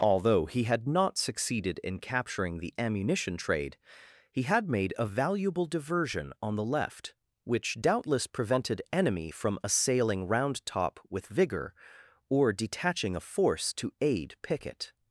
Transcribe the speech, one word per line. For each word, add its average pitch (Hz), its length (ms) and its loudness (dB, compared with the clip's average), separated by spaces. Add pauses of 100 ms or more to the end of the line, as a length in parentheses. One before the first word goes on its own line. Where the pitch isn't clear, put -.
Although 95 460 6
he 120 160 0
had 117 240 0
not 180 320 2
succeeded 107 640 -2
in 92 160 -4
capturing 101 580 -2
the 82 200 -8
ammunition 110 600 -2
trade, 73 400 -2 (540)
he 131 100 -2
had 202 260 0
made 98 300 0
a 117 80 0
valuable 170 640 0
diversion 147 640 -2 (100)
on 107 140 -2
the 107 80 0
left, - 500 -4 (300)
which 117 360 0
doubtless 156 480 2
prevented 120 520 0 (120)
enemy 98 400 0
from 101 320 -2
assailing 110 640 2
Round 127 400 0
Top - 320 -2 (100)
with 95 160 -4
vigor, 104 480 0 (560)
or 135 240 6
detaching 107 640 -2
a 82 40 -2
force - 540 0
to - 260 -6
aid 113 440 0
Pickett. - 500 -6 (180)